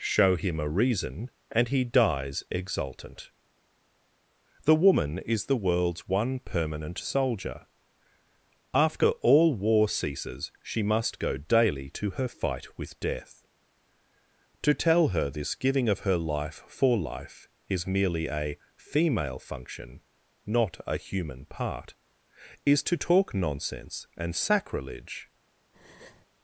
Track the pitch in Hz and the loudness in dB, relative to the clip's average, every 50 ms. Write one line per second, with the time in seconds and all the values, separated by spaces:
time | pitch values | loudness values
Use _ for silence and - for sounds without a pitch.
0 | - - - - 101 95 92 85 - 92 80 78 76 76 78 92 120 131 117 90 | -6 -2 2 4 4 4 4 2 0 -2 -2 -2 -2 0 2 2 2 2 2 0
1 | - 67 65 80 117 127 _ _ _ _ - 113 123 113 - 127 127 120 - 131 | -2 -6 -6 -8 -8 -10 _ _ _ _ 0 0 0 2 0 -2 -2 2 4 4
2 | 113 90 73 67 67 69 69 - - _ - 92 92 98 - - 73 67 64 - | 4 4 2 -2 -4 -6 -8 -10 -8 _ -4 -4 -4 -4 -4 -4 -4 -4 -6 -12
3 | - 60 65 - - - _ _ _ _ _ _ _ _ _ _ _ _ _ _ | -14 -14 -14 -16 -18 -20 _ _ _ _ _ _ _ _ _ _ _ _ _ _
4 | _ _ _ _ _ _ _ _ _ _ _ _ - - 156 156 170 196 175 107 | _ _ _ _ _ _ _ _ _ _ _ _ 2 4 4 6 6 4 4 4
5 | 76 73 76 90 - - 113 104 - - 139 117 98 95 87 90 90 87 85 - | 2 0 -2 -4 -2 -2 -2 -2 0 -2 -2 0 2 2 2 2 2 0 -2 -4
6 | - - - 98 117 127 131 127 _ - - 87 80 78 78 78 78 76 - - | -4 -2 0 0 0 -2 -4 -6 _ -4 -2 -2 0 0 -2 -4 -6 -6 -8 -8
7 | - - - 139 135 131 117 101 - 69 - - - _ _ _ _ _ _ _ | -8 -2 -2 0 0 0 -2 -4 -4 -8 -8 -8 -14 _ _ _ _ _ _ _
8 | _ _ _ _ _ _ _ _ _ _ _ _ _ _ - 135 156 156 - - | _ _ _ _ _ _ _ _ _ _ _ _ _ _ 2 2 2 2 2 2
9 | - 104 - - - 117 135 156 170 165 131 98 98 110 110 107 107 104 - - | 2 2 2 2 4 6 8 8 8 6 2 2 2 4 4 4 4 2 0 -2
10 | - 76 69 - - 64 64 67 - - _ _ _ - - 113 104 104 107 113 | -2 -4 -4 -6 -8 -8 -8 -8 -10 -12 _ _ _ -4 -2 0 2 2 2 2
11 | 110 - - _ - 76 67 71 73 - 113 113 117 98 73 67 67 69 - - | 0 -2 -6 _ -2 -2 -2 -4 0 4 4 4 4 4 0 -2 -8 -10 -6 -4
12 | 104 98 - - 131 123 - - - 73 65 64 - - - - 76 - - _ | -4 -4 -2 -2 -4 -4 -4 -2 -2 -2 -2 -4 -8 -14 -10 -10 -10 -10 -8 _
13 | - 82 69 62 - - - _ _ _ _ _ _ _ _ _ _ _ _ _ | -2 -2 -2 -2 -6 -14 -20 _ _ _ _ _ _ _ _ _ _ _ _ _
14 | _ _ _ _ _ _ _ _ _ _ _ _ - 147 143 - - 165 160 175 | _ _ _ _ _ _ _ _ _ _ _ _ 2 2 2 2 2 2 4 4
15 | 170 120 90 82 73 71 69 76 71 - - _ - 131 135 135 123 113 98 - | 4 4 2 0 0 0 -2 -4 -6 -6 -6 _ -2 0 0 2 2 2 0 0
16 | - 98 92 85 82 80 76 73 76 78 - - - - - - 139 127 123 107 | 2 0 0 2 0 0 -2 -2 -2 -4 -8 -14 -20 -20 -2 2 2 4 4 2
17 | 80 62 60 67 73 - - - - _ _ _ _ _ 95 87 85 95 95 98 | 0 -4 -6 -8 -10 -12 -18 -20 -20 _ _ _ _ _ -4 -2 -2 -2 0 2
18 | 98 92 85 82 80 65 73 76 76 76 73 _ _ _ _ _ - - - 147 | 2 2 0 -2 -2 -2 -2 -2 -2 -4 -6 _ _ _ _ _ -20 -2 0 2
19 | 170 165 127 90 76 67 64 65 - - 76 65 64 - - - 58 58 64 65 | 2 2 2 0 0 -2 -6 -8 -8 -10 -10 -10 -8 -12 -12 -12 -12 -14 -14 -18
20 | _ _ _ _ _ _ _ _ _ 104 110 120 113 101 - - - - 78 - | _ _ _ _ _ _ _ _ _ -2 0 2 0 0 -2 -10 -6 -4 -4 -4
21 | - - 95 95 87 73 64 65 69 _ - - 120 110 69 60 - - - _ | -4 -4 -4 -4 -4 -4 -8 -12 -14 _ -8 -6 -6 -4 -4 -6 -10 -14 -20 _
22 | _ _ _ _ _ _ _ - - - - _ _ 139 143 139 - - 180 151 | _ _ _ _ _ _ _ -20 -20 -20 -20 _ _ 2 2 2 2 -2 -2 -2
23 | - - 175 185 196 - - 98 92 76 71 69 - - - 60 57 - - - | 2 4 4 4 4 2 0 0 0 0 -2 -4 -6 -8 -8 -8 -10 -12 -14 -14
24 | - _ _ - 85 85 82 - - - 214 202 - - - 76 65 67 62 60 | -14 _ _ -6 -4 -4 -2 -4 0 0 0 0 0 -4 -6 -6 -4 -6 -10 -10
25 | - - - - - _ _ _ _ _ _ _ _ _ _ _ - - - - | -12 -12 -14 -14 -14 _ _ _ _ _ _ _ _ _ _ _ -20 -20 -20 -20
26 | - - - _ _ _ _ _ | -20 -20 -20 _ _ _ _ _